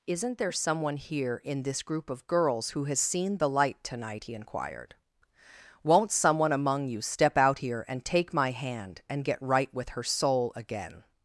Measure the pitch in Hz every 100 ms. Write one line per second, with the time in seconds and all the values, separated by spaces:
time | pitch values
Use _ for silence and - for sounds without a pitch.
0 | - 175 247 240 190 - 165 160 151 143
1 | - 151 127 120 - 139 135 135 - 156
2 | 156 127 - 175 156 117 113 147 143 139
3 | - 180 185 202 147 139 139 - - 120
4 | 110 107 - 113 - 78 69 62 62 -
5 | _ _ _ _ - - - - 151 175
6 | 214 - 170 156 156 139 143 139 135 110
7 | - - 151 147 135 139 131 117 - 131
8 | - 175 175 160 131 120 135 120 95 82
9 | - 143 139 - 131 131 139 131 123 -
10 | 120 - 147 131 120 113 113 107 85 85
11 | _ _